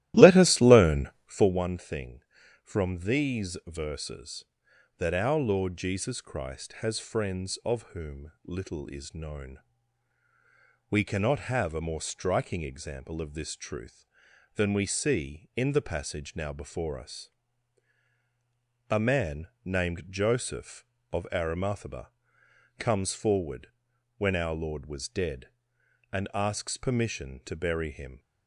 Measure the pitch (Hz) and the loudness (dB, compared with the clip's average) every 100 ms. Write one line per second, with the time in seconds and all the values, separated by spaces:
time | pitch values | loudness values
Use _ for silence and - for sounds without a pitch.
0 | _ - 160 180 180 - 120 120 82 71 | _ 10 12 12 8 8 12 12 12 4
1 | 69 _ _ - 101 92 90 87 - 76 | -2 _ _ 4 4 4 -2 -6 -8 -8
2 | 62 62 _ _ - - _ 113 92 90 | -8 -16 _ _ -20 -20 _ 0 0 -2
3 | 92 139 139 120 92 87 - 80 76 69 | 0 0 0 -2 -4 -8 -10 -6 -6 -6
4 | - 50 62 - - _ _ _ _ _ | -8 -12 -14 -18 -18 _ _ _ _ _
5 | 85 90 117 156 123 98 92 87 92 92 | -2 0 0 0 2 0 0 -4 -4 -2
6 | - 123 - 80 65 67 - - 113 110 | -4 -8 -10 -10 -8 -10 -16 -6 -6 -6
7 | - 113 101 92 92 - - 117 - 87 | -6 -4 -2 -4 -6 -8 -4 -4 -6 -12
8 | 78 69 73 _ - 87 95 82 65 69 | -10 -12 -16 _ -10 -8 -6 -10 -10 -12
9 | 67 82 78 73 67 65 _ _ _ _ | -12 -12 -10 -10 -12 -16 _ _ _ _
10 | _ _ _ _ _ _ _ _ _ 104 | _ _ _ _ _ _ _ _ _ -2
11 | 101 101 107 147 - 127 87 78 82 80 | 0 0 0 -2 -2 -2 -2 -4 -4 -6
12 | - - 92 101 - 92 73 67 - 67 | -8 -6 -2 -2 -2 -8 -8 -10 -12 -12
13 | - 82 76 76 73 - - 69 58 - | -10 -8 -8 -8 -10 -12 -12 -12 -12 -20
14 | _ _ - - _ - 104 101 98 - | _ _ -20 -20 _ -2 0 0 -2 -2
15 | 151 110 69 76 - - 135 143 - 80 | 0 -2 -2 -12 -10 -4 0 -2 -2 -8
16 | 71 78 71 85 76 71 73 - 80 65 | -6 -10 -10 -10 -8 -10 -10 -6 -6 -8
17 | - - - _ _ _ _ _ _ _ | -12 -18 -18 _ _ _ _ _ _ _
18 | _ _ _ _ _ _ _ _ _ 107 | _ _ _ _ _ _ _ _ _ 2
19 | 113 139 85 73 85 _ 90 92 87 85 | 2 2 0 -6 -12 _ -4 0 0 -4
20 | 82 92 107 120 - 62 - - _ _ | -8 0 0 0 -2 -10 -12 -20 _ _
21 | _ 87 87 92 82 85 98 101 - 64 | _ -6 -4 -2 -2 -2 -2 -4 -8 -12
22 | - _ _ _ _ _ _ _ - 104 | -14 _ _ _ _ _ _ _ 0 0
23 | 95 - 110 101 80 64 - _ _ _ | -2 0 2 2 0 -8 -14 _ _ _
24 | _ _ 101 92 82 80 80 76 73 71 | _ _ 0 2 0 -2 -4 -6 -10 -10
25 | - - 85 65 - _ _ _ _ _ | -6 -2 -2 -4 -16 _ _ _ _ _
26 | _ 95 98 101 104 101 - - - 120 | _ -6 -4 -2 -2 -2 -8 -6 -2 0
27 | 113 - 67 65 - 82 87 82 80 71 | -2 -4 -10 -12 -12 -4 -2 -2 -4 -8
28 | 65 64 _ _ | -14 -16 _ _